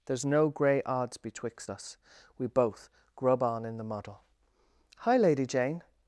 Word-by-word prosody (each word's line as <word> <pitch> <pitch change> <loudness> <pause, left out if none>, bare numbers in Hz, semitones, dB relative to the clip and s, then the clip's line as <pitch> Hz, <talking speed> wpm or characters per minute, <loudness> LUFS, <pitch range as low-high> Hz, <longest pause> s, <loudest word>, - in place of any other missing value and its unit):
There's 130 0 -3
no 150 +2 +4
grey 140 -1 +3
odds 125 -2 -3
betwixt 115 +1 -10
us. - - -11 0.4
We 125 - -3
both 120 -3 0 0.3
grub 130 0 +2
on 115 -1 -1
in 115 0 -8
the 110 - -9
muddle. 105 -2 -10 0.8
Hi, 240 +2 +4
Lady 155 - +4
Jane!" 135 +6 -1
130 Hz, 160 wpm, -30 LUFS, 115-140 Hz, 0.8 s, no